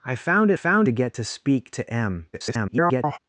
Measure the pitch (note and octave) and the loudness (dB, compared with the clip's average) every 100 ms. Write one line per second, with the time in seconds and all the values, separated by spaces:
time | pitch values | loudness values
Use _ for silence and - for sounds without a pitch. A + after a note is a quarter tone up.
0 | B2 B2+ - F#3+ G#3+ F3+ E3+ G3+ G#3 A#2 | -4 -4 0 2 4 2 2 4 4 2
1 | B2+ - A2 - C#3 C3 - - - A#2 | -2 -4 -8 -4 0 0 0 -10 -4 -2
2 | G#2+ F2 E2 - - A#2 G2+ A#2 E3+ E3+ | -2 -4 -8 -10 -6 -4 -2 2 2 2
3 | D3+ - | -2 -6